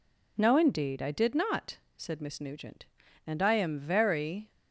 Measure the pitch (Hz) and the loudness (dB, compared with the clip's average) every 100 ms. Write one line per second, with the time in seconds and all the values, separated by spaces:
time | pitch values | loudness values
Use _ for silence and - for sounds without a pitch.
0 | _ _ _ - 220 277 330 160 139 135 | _ _ _ 2 4 6 4 2 -4 -2
1 | 143 151 226 285 427 - - - _ _ | -4 0 0 2 0 -2 -6 -20 _ _
2 | - 151 147 - 143 147 123 - - _ | -8 -6 -6 -8 -10 -10 -14 -16 -20 _
3 | _ _ - 156 196 220 170 147 143 190 | _ _ -8 0 2 2 0 -4 -2 2
4 | 220 156 151 196 214 _ _ | 2 0 -2 -6 -12 _ _